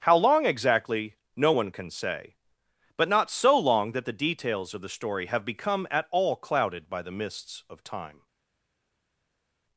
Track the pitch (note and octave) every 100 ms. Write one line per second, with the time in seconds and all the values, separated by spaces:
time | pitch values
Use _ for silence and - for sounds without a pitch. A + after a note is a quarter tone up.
0 | - E3+ A3 D4+ C4 B2+ B2 A2+ - A2
1 | G#2+ _ _ - D3 C#3 G2+ - F2+ -
2 | G2 D#2+ - _ _ _ _ _ _ -
3 | E3+ G#3 F3 - B3 C#4+ D3 A2 G#2+ B2
4 | B2 G#2+ D3+ D#3+ B2+ G#2 F#2 G2+ F#2+ -
5 | A2+ G2 F2+ A#2 G#2 G#2+ G#3 G3 F#3 D3
6 | - F3+ F#3+ A#2+ - C#3+ G#2+ F2 D#2+ F2+
7 | F2 F#2+ G#2 - - - _ E2 - G2+
8 | D#2+ D2 _ _ _ _ _ _ _ _
9 | _ _ _ _ _ _ _